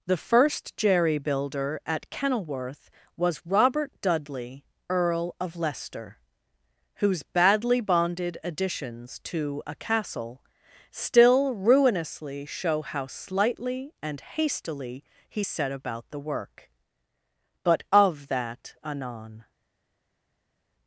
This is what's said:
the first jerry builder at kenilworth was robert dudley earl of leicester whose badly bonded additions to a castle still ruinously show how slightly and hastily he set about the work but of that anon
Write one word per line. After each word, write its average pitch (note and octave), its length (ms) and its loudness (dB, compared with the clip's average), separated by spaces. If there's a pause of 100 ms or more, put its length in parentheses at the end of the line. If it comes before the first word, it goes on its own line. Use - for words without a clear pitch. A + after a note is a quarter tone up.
the F3+ 100 2
first - 580 2
jerry E3+ 440 4
builder C#3 680 -2
at - 240 -4
kenilworth D3+ 800 -4 (260)
was E3+ 300 0
robert B3 460 2 (100)
dudley C#3+ 640 -2 (240)
earl F3 500 0
of F3 160 -4
leicester C3+ 640 -6 (800)
whose G3 260 0
badly G#3+ 640 2
bonded F3 600 0
additions C#3 840 -6
to D3 420 -4
a D3+ 80 -8
castle C3+ 680 -6 (480)
still B3+ 640 6
ruinously F#3+ 920 2
show D#3 360 -2
how C3+ 260 -6
slightly B3 840 -4 (100)
and D3 180 -6
hastily C#3 840 -4 (240)
he G#3 160 -4
set D3 300 -4
about B2 400 -6
the D3 80 -8
work C#3+ 500 -8 (920)
but E3+ 280 2
of F3 360 4
that B2 560 -6
anon A#2 640 -8 (1400)